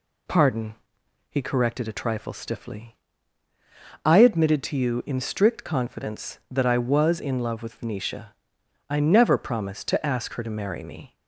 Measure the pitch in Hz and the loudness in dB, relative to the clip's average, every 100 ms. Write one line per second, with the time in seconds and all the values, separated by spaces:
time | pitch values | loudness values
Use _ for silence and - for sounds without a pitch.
0 | _ _ - 185 143 110 110 107 _ _ | _ _ -2 4 4 2 -8 -10 _ _
1 | _ _ _ 139 127 135 120 - 110 - | _ _ _ -4 -2 0 0 0 -6 -4
2 | 117 110 - 107 - 113 - 110 113 _ | -4 -4 -6 -10 -8 -8 -8 -12 -12 _
3 | _ _ _ _ _ _ _ - - - | _ _ _ _ _ _ _ -20 -20 -4
4 | 151 170 240 165 156 151 - 139 123 120 | 4 8 8 6 2 2 0 -2 0 -2
5 | - 131 - - 208 - - 151 123 - | -2 -4 -4 2 0 0 -4 -2 -2 -6
6 | 117 107 - - _ 127 123 123 120 147 | -8 -8 -12 -16 _ 0 2 2 2 2
7 | 156 170 - 127 120 113 113 - 117 101 | 2 0 -2 -2 -2 -4 -8 -8 -6 -4
8 | - 101 107 _ _ _ _ _ _ 147 | -6 -8 -12 _ _ _ _ _ _ 0
9 | 147 202 214 131 - 117 98 98 - 180 | 4 6 6 2 0 -4 -4 -6 -4 -2
10 | 147 127 - - 113 107 101 82 82 - | 0 -2 -4 -8 -6 -4 -4 -6 -8 -12
11 | 143 _ | -16 _